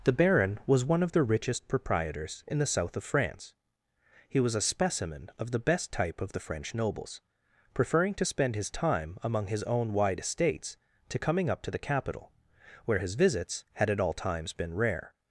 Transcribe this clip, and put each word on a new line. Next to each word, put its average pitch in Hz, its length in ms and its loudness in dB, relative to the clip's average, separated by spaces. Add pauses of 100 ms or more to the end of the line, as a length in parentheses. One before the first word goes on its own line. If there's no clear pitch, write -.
The 127 100 4
baron 123 520 4
was 131 180 4
one 165 200 2
of 175 80 0
the 170 100 4
richest 110 460 0
proprietors 80 800 -2
in 147 100 -2
the 147 80 2
south 87 320 -2
of 98 60 -4
France. - 500 -2 (720)
He - 120 2
was 120 160 2
a 104 60 2
specimen 87 760 -2
of 117 140 -4
the 120 80 0
best 160 320 0
type 87 300 -2
of 95 100 -4
the - 80 -6
French - 340 -8
nobles, - 480 -4 (540)
preferring 170 400 2
to - 100 0
spend 127 300 0
his 104 160 -4
time 92 500 0
among 110 260 0
his 107 160 -2
own 117 300 0
wide 101 260 2
estates - 560 -2 (340)
to - 100 -4
coming 165 320 0
up - 120 -2
to - 80 -6
the - 140 -6
capital, 127 460 -4 (540)
where 107 140 2
his 92 140 -4
visits 123 500 0 (100)
had 104 180 2
at 101 80 2
all 87 140 2
times 82 400 -4
been 85 200 -4
rare. 101 400 -2 (160)